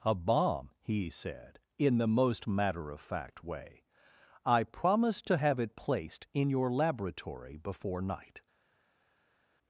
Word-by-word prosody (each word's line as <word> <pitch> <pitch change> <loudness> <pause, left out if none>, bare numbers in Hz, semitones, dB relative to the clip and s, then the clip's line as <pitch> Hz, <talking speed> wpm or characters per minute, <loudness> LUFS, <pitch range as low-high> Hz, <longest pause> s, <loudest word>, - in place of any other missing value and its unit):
"A 110 0 +3
bomb," 85 -3 +2
he 100 -6 -2
said, - - -11 0.2
in 140 -5 +5
the 115 - +2
most 120 0 +3
matter 95 -6 0
of 75 0 -10
fact 75 - -8
way. - - -10 0.6
"I 120 -1 +6
promised 200 - +2
to 185 -4 +4
have 145 -6 +3
it 115 -2 -4
placed - - -3
in 140 0 +2
your 130 -1 +2
laboratory 100 - -2
before 90 +2 -6
night." 95 -1 -7
110 Hz, 135 wpm, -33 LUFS, 95-140 Hz, 0.6 s, I